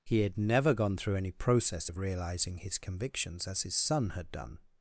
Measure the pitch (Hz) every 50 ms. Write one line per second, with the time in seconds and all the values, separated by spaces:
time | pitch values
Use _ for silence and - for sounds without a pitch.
0 | _ - 123 110 104 101 90 107 104 107 117 131 135 160 131 107 107 101 98 92
1 | - 107 98 95 95 92 - - - 123 123 120 - - - 80 - - 80 90
2 | 98 95 92 90 87 85 87 87 - 90 90 90 - 92 - - - - 92 90
3 | 120 135 - - - - 85 85 - 95 95 - - 92 - - - - 156 151
4 | 120 90 - 90 85 - - - 60 - 80 - - - _ _